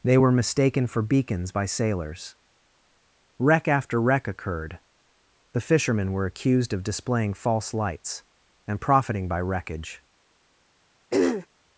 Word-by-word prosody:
They 125 +1 +6
were 130 -1 +7
mistaken 125 +2 +3
for 115 0 -2
beacons 110 -7 0
by 100 +1 -2
sailors. 90 -6 -3 1.0
Wreck 160 +5 +5
after 130 -5 +2
wreck 130 +2 +3
occurred. 85 -4 -7 0.7
The 120 - -1
fishermen 115 -9 +2
were 95 0 -1
accused 125 +4 +1
of 95 -2 -5
displaying 105 0 -1
false 110 +2 -2
lights 105 -4 -4 0.5
and 105 0 -4
profiting 120 -9 +2
by 85 -1 -2
wreckage. 90 -3 -6
110 Hz, 115 wpm, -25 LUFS, 95-125 Hz, 1.0 s, were